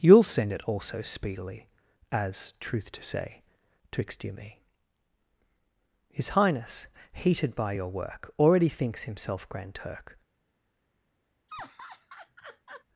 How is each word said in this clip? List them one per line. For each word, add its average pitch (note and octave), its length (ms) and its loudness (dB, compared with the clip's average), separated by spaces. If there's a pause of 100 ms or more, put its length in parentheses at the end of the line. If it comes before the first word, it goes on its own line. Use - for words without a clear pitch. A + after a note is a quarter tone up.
You'll G3 200 12
send G#2+ 280 0
it F#2 120 -6
also G#2 400 -4
speedily, F#2+ 640 -8 (440)
As, G2+ 480 -4
truth - 340 -6
to - 100 -6
say, - 400 -4 (480)
'twixt - 320 -6
you G2+ 100 -8
me. G#2 300 -18 (1500)
His - 200 -4
Highness, F3+ 580 0 (240)
heated E3 420 0
by G#2 200 -4
your F#2+ 180 -4
work, - 480 -8
Already E3+ 320 6
thinks A#2 320 -4
himself G#2 480 -6
Grand G2 240 -12
Turk - 420 -14 (2750)